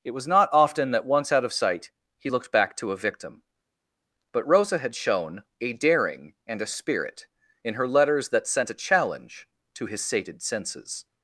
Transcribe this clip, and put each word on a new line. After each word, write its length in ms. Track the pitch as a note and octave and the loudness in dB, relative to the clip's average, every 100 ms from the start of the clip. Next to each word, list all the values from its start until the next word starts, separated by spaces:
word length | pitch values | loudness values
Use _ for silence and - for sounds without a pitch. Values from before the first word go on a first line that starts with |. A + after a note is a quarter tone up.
It 80 | B2+ | -8
was 160 | C3 C3 | -8 2
not 220 | F#3+ F#3+ | 4 6
often 400 | D3+ D3 - C3+ | 6 6 4 0
that 140 | A#2 | 0
once 260 | B2 C#3+ C#3+ | 2 0 4
out 140 | C#3 | 0
of 80 | A#2+ | 2
sight 380 | - G2+ F2 - _ _ _ | 0 0 -2 -8 _ _ _
he 140 | C#3 | -2
looked 240 | B2 - | -2 2
back 240 | A2 G2 - | 2 2 -2
to 160 | A2 | -6
a 40 | F#2+ | -4
victim, 460 | G#2 - - - _ _ _ _ _ _ _ _ _ | -4 -6 -18 -18 _ _ _ _ _ _ _ _ _
but 160 | A#2+ B2+ | -4 4
Rosa 300 | F#3 G3+ E3+ | 4 4 -2
had 180 | B2+ - | -4 -4
shown 480 | - G2 D#2+ F2 _ _ | -2 0 -2 -12 _ _
a 120 | A#2+ | -8
daring 600 | A#2 D3 E3 F#2+ C2+ D2+ _ - | 0 2 2 0 -6 -20 _ -12
and 140 | G#2+ | -8
a 40 | G#2+ | -8
spirit 640 | - - G#2+ D2 - - _ _ _ | -6 -4 -4 -4 -12 -20 _ _ _
in 120 | A#2 A2 | -10 -4
her 120 | B2+ | 0
letters 420 | C#3 D3 D3 B2 | 2 4 0 0
that 180 | A2+ - | -2 0
sent 220 | - A#2+ | -4 -4
a 40 | |
challenge 760 | - - F#3+ A#2+ C#2+ A#1+ - - _ _ - | -8 0 0 0 -6 -14 -20 -20 _ _ -12
to 100 | G#2 | -8
his 160 | G#2 | -8
sated 400 | - A2+ F2+ - | -2 -4 -4 -12
senses. 640 | - - F2+ - - - _ _ | -8 -8 -8 -14 -14 -16 _ _